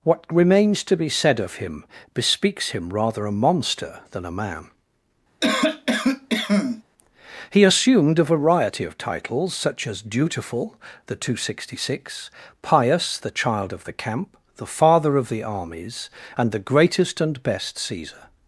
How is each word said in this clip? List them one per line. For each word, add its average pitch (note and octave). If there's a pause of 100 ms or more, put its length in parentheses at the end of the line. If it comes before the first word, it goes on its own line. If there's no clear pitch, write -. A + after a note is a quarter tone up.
What D#3+
remains F#3
to F#3+
be D#3+
said C3
of F#2
him, D#2+ (300)
bespeaks -
him F2
rather G#2+
a G#2
monster B2+ (100)
than F2+
a E2+
man. F2+ (2750)
He G3+
assumed F3+
a E3+
variety D3
of D#2
titles, A#2+
such -
as G2
"Dutiful," A#2+ (260)
"The A2
(two -
hundred G#2+
sixty -
six) - (320)
Pious," D3
"The G#2
Child G2
of F2+
the -
Camp, A#2+ (220)
the -
Father D#3
of B2+
the A2+
Armies," F#2 (300)
and A#2
"The G2+
Greatest E3+
and D#3
Best -
Caesar." - (200)